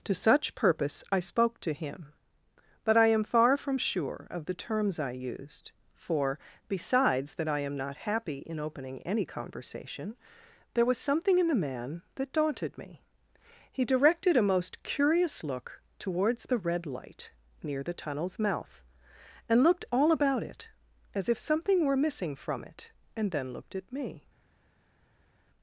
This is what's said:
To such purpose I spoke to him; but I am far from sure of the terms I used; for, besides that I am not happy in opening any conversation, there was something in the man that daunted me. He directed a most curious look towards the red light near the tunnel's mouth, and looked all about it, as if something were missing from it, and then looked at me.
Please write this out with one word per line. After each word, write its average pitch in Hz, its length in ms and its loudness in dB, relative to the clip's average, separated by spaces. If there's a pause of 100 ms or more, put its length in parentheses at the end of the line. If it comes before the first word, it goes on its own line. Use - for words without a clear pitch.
To 202 100 0
such - 400 2
purpose - 560 0
I 190 80 2
spoke 233 400 0
to 160 140 -2
him; 143 400 -10 (720)
but 220 140 4
I 226 100 8
am 220 160 4
far 233 320 4
from 269 220 -2
sure - 540 -4
of 160 140 -6
the 180 100 -4
terms 208 440 -2
I 135 120 -2
used; 127 640 -8 (200)
for, 143 460 0 (280)
besides 175 680 2
that 156 120 -2
I 147 120 0
am 143 180 -2
not 139 320 -6
happy 208 300 -2
in 156 220 -8
opening 135 420 -8
any 202 240 0
conversation, - 920 -8 (580)
there 240 120 4
was 247 120 2
something 339 400 2
in 349 100 4
the 240 160 2
man 135 380 -4 (140)
that 269 160 -6
daunted 302 480 -2
me. - 240 -14 (720)
He 254 140 0
directed 277 520 4
a 208 140 4
most 180 320 -2
curious 320 600 0
look 131 380 -6 (160)
towards 196 460 -2
the 240 160 0
red 170 260 -2
light - 460 -10 (320)
near 139 180 -4
the 170 140 -6
tunnel's 151 420 -4
mouth, 196 460 -4 (680)
and 240 140 6
looked 349 280 4
all 285 200 4
about 277 320 2
it, - 260 -10 (460)
as 190 120 -2
if 233 120 0
something 339 460 2
were 277 120 2
missing 262 380 -2
from - 280 -6
it, - 280 -16 (240)
and 214 160 -2
then 131 220 -2
looked 127 240 -10
at 190 160 -8
me. 254 320 -8 (1400)